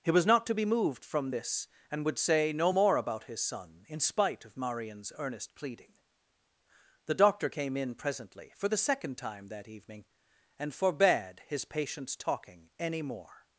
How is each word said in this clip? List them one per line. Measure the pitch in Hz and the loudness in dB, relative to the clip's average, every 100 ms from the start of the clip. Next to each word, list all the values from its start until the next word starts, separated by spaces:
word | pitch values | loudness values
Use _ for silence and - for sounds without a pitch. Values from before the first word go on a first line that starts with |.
He | - | 6
was | 170 | 4
not | 170 226 - | 6 4 4
to | |
be | 214 | 0
moved | 208 233 185 127 | 2 2 2 -2
from | - 151 135 | -4 -2 -2
this, | 123 - - - _ _ | -6 -4 -8 -8 _ _
and | 151 | -2
would | 151 143 | -2 0
say | - 156 156 | 2 4 4
no | 151 170 | 2 2
more | 185 202 143 | 4 4 4
about | 110 110 | 0 -6
his | - 113 | -6 -6
son, | - 110 87 80 98 | -6 -6 -12 -20 -12
in | 156 | -4
spite | - - 196 117 | -2 2 0 0
of | 110 131 | -12 -6
Marian's | 127 117 110 104 101 - | -4 -4 -6 -10 -12 -6
earnest | 139 117 - | -6 -6 -12
pleading. | - 143 113 - _ _ _ _ _ _ _ _ _ _ _ - | -10 -10 -10 -16 _ _ _ _ _ _ _ _ _ _ _ -4
The | |
doctor | 151 202 190 143 | 6 6 6 -6
came | 147 139 135 | -4 -4 -2
in | 131 | -4
presently, | 123 147 131 107 - 80 - | -4 -4 -4 -12 -16 -18 -6
for | 202 | -2
the | 202 | 0
second | - 269 147 127 | 0 -2 -4 -6
time | 120 101 101 | -8 -8 -10
that | 104 101 | -12 -10
evening, | 110 - 107 - _ _ _ _ _ | -14 -14 -18 -18 _ _ _ _ _
and | 147 | -8
forbade | - 190 147 190 131 95 92 - | 2 0 6 6 6 0 -14 -6
his | 143 | -6
patient's | - 156 147 - 131 | -4 -4 -4 -6 -8
talking | - - 135 - 87 82 - | -4 -2 -4 -6 -20 -20 -6
any | 170 165 | -4 -4
more. | 147 110 82 - _ | -6 -8 -12 -20 _